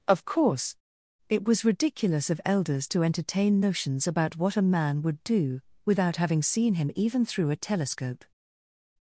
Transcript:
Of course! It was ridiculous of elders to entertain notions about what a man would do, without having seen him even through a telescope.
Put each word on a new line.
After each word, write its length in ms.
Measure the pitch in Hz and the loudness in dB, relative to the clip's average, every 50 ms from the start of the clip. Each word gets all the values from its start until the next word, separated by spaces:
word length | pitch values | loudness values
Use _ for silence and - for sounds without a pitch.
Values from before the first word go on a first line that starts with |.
| _ | _
Of 180 | - 196 - _ | 4 2 2 _
course! 500 | - - 330 311 226 139 127 - - - _ _ _ _ _ _ _ _ _ _ _ | -4 0 2 2 2 2 0 -6 -10 -12 _ _ _ _ _ _ _ _ _ _ _
It 160 | 214 208 196 | -2 0 2
was 200 | 226 233 - - | 2 0 2 2
ridiculous 640 | 226 202 - 311 311 _ - - 190 160 147 143 - | 0 2 2 -2 -2 _ 0 0 0 0 0 0 -2
of 120 | 165 156 - | -4 -4 -2
elders 440 | - 196 196 175 160 143 135 135 - | -2 0 0 0 0 -2 -4 -4 -2
to 140 | - 180 165 | 0 0 2
entertain 560 | 165 165 - 156 - - 190 202 208 208 196 | 2 0 -2 -4 -4 -2 0 2 2 2 2
notions 480 | 202 202 175 - - 143 135 135 - | 2 0 0 -2 -2 -2 -2 -2 -2
about 280 | 175 160 175 160 156 - | -2 0 0 -2 -2 -2
what 220 | 160 170 196 - | -2 -4 0 0
a 40 | 220 | 2
man 400 | 190 185 180 170 156 143 143 151 151 | 2 2 2 2 2 0 0 0 -2
would 200 | 165 156 151 _ | -2 -4 -4 _
do, 380 | - 233 208 151 131 127 131 _ - - - _ | -2 0 0 0 0 -4 -6 _ -16 -20 -6 _
without 320 | 208 202 196 185 175 165 | 0 2 2 2 0 0
having 240 | 165 175 160 165 156 | 0 0 0 0 0
seen 340 | 147 - - 226 233 233 196 | 0 0 0 0 0 2 0
him 160 | 170 147 143 - | 0 -2 -2 -2
even 300 | - 202 226 240 254 233 | -2 -2 0 0 0 -2
through 260 | - - - 170 143 | 0 0 -2 0 0
a 40 | 151 | -2
telescope. 720 | - - - 214 180 147 - - - 131 127 123 - - _ _ _ _ _ _ _ _ _ _ _ _ _ _ _ _ | -4 -4 -4 -2 -2 -2 -4 -4 -6 -6 -6 -6 -8 -14 _ _ _ _ _ _ _ _ _ _ _ _ _ _ _ _